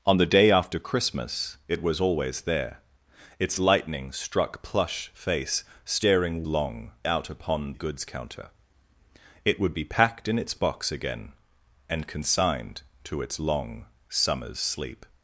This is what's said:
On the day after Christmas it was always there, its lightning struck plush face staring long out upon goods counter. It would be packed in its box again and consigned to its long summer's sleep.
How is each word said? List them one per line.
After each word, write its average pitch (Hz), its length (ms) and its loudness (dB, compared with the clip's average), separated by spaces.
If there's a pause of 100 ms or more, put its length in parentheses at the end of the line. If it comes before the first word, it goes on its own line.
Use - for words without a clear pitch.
On 98 140 6
the 90 80 8
day 98 240 8
after 92 300 4
Christmas - 880 -4
it 82 160 -2
was 82 160 0
always 78 440 0
there, 71 360 -2 (580)
its 92 220 -2
lightning 80 540 2
struck - 500 -2
plush - 500 -4
face - 520 -4 (180)
staring 87 640 2
long 71 460 -2 (140)
out 82 260 -2
upon 73 440 -4
goods 73 320 -6
counter. - 420 -12 (960)
It 104 160 2
would 90 140 2
be 78 100 -4
packed - 460 2
in 113 100 0
its - 140 -4
box - 400 -2
again 64 400 -8 (560)
and 80 180 -4
consigned 71 760 -2 (220)
to 73 180 -6
its - 160 -6
long 65 460 -2 (240)
summer's 62 520 -2
sleep. - 460 -6 (180)